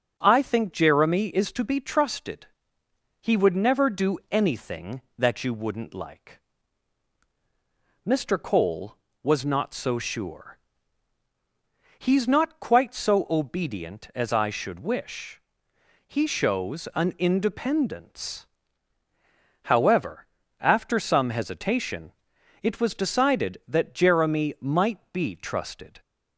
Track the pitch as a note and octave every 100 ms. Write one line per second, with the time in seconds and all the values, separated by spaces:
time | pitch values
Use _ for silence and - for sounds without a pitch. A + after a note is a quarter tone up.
0 | _ _ G3 B3 C4+ A#3 G#3+ - D#3+ C#3+
1 | D#3 F3 G#3+ E3+ G3+ - A3 C#4 C4+ D4+
2 | C#4+ - - D#2 - _ _ _ _ _
3 | _ _ - A3 G3 F3+ A3 C4 C#4 F#3+
4 | F#3+ G3 _ G#3+ G3+ A#2 - E2 F2 C3
5 | _ - A#2+ - B2+ A2 A2 G#2 G#2+ F#2
6 | D#2 - - - _ _ _ _ _ _
7 | _ _ _ _ _ _ _ _ _ _
8 | F#3 C4+ - F3+ - F#3 F#2+ E2 G2+ _
9 | _ _ B2+ D3 C#3 C#3 - - C3 A#2+
10 | - B2 F#2 D2+ - - _ _ _ _
11 | _ _ _ _ _ _ _ _ _ _
12 | - C4+ A#3 C#4+ D#4+ _ - A#3+ C4+ -
13 | - G3+ - D#3+ C#3 F#3 D#3+ G2+ E2 G#2
14 | - B2+ A#2 A2+ G#2+ - G2 F2 D3+ A#3+
15 | - - - - _ _ _ _ _ _
16 | _ C#4 D4+ - A#2+ G2 F#2 D#3 - -
17 | F3 - F3 F#3 G3 - B3+ D#4 A#3 F2
18 | D#2 - - - _ _ _ _ _ _
19 | _ _ _ _ _ _ - B2 D3+ A3
20 | G2+ D#2 _ _ _ _ C#3 G#3+ - A3+
21 | - D3+ B2+ A#2 G#2 F2 - A#3+ - F2+
22 | D#2+ _ _ _ _ _ A3+ - A3+ -
23 | F#3+ - C4+ B3 G2+ F#2 - D#3 D#3+ -
24 | F3+ E3+ D#3+ D#3 D3+ - C3+ D#3 G#3+ G#3
25 | _ F#3 C#3+ E2+ - F#2+ - - - -
26 | _ _ _